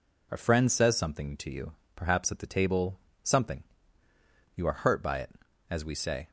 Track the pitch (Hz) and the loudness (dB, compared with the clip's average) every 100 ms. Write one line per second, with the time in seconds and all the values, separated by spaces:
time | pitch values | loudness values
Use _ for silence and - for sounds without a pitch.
0 | _ _ _ - - 117 127 - 117 113 | _ _ _ -4 4 6 6 4 4 4
1 | 82 73 71 73 76 67 78 - _ - | -4 -4 -8 -8 -8 -8 -10 -12 _ -8
2 | 87 90 - - - 98 95 92 90 92 | 0 0 0 -6 -4 0 2 2 -2 -6
3 | _ _ - 135 110 69 - _ _ _ | _ _ 0 0 0 -8 -12 _ _ _
4 | _ _ _ _ _ - 82 73 131 98 | _ _ _ _ _ -2 -2 2 0 0
5 | 76 69 - - _ _ _ 85 78 73 | -2 -4 -8 -16 _ _ _ -6 -4 -6
6 | - 65 - | -4 -6 -6